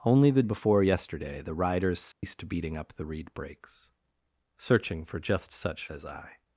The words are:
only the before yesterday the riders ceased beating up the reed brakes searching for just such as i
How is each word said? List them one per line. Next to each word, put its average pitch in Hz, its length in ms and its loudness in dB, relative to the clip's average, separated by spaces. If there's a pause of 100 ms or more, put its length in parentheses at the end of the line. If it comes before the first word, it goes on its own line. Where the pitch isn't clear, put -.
only 139 280 8
the 131 120 4
before 107 400 4
yesterday 73 580 0
the 82 120 -10
riders 90 480 0
ceased - 480 -10
beating 80 260 -4
up 76 180 -12
the - 120 -10
reed 78 280 -12
brakes - 580 -16 (680)
searching 85 480 0
for - 160 -10
just - 320 -2
such - 340 -6
as 76 180 -14
i - 320 -16 (180)